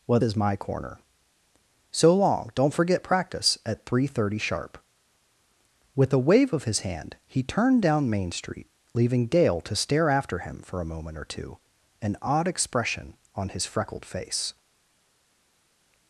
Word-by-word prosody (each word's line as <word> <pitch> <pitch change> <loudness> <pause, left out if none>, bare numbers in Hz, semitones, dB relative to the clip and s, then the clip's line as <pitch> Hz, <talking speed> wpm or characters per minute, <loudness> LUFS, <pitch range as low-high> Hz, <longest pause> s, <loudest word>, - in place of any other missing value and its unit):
Well, 120 0 +5
is 115 -4 +1
my 105 -2 +1
corner. - - -9 0.9
So 165 +3 +7
long. 190 - +2
Don't 140 +2 +2
forget 175 +1 +2
practice 185 -1 +2
at - - -6
three 125 +3 +1
thirty 105 -6 -2
sharp." - - -4 1.2
With 135 0 +3
a 135 - +5
wave 215 - +6
of 150 - -2
his 110 -5 0
hand - - -9
he 130 - -3
turned 245 - +3
down 150 -6 +3
Main 95 -5 -2
Street, - - -9 0.3
leaving 120 0 +2
Dale 115 - +3
to 105 - -7
stare 150 - +2
after 135 0 0
him - - -12
for 90 - -7
a - - -7
moment 80 -1 -10
or 75 - -10
two, - - -11 0.4
an 100 -1 -3
odd 160 +4 +1
expression 180 - -2 0.2
on 95 0 -5
his 95 -2 -3
freckled - - -6
face. - - -4
130 Hz, 155 wpm, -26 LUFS, 105-165 Hz, 1.2 s, So